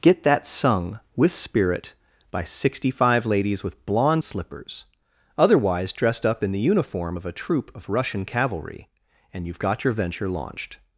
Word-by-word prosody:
"Get 180 +2 +6
that 145 0 +4
sung 105 -9 +2 0.2
with - - +4
spirit 90 -2 +1 0.4
by - - -4
sixty 130 - -1
five 125 -3 +3
ladies 100 -2 0
with 95 -2 -9
blonde 145 +10 +2
slippers, - - -8 0.5
otherwise 95 -1 +4
dressed 115 -1 0
up 110 -1 +1
in 95 - -2
the 100 +4 -2
uniform 95 - 0
of 85 - -10
a 85 - -6
troop - - -3
of - - -17
Russian 125 -6 -1
Cavalry, - - -4 0.4
and 90 -2 -8
you've 85 0 -9
got 100 +1 -2
your 130 -4 +1
venture 95 -1 -3
launched." 90 -4 -7
105 Hz, 165 wpm, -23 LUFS, 90-125 Hz, 0.5 s, Get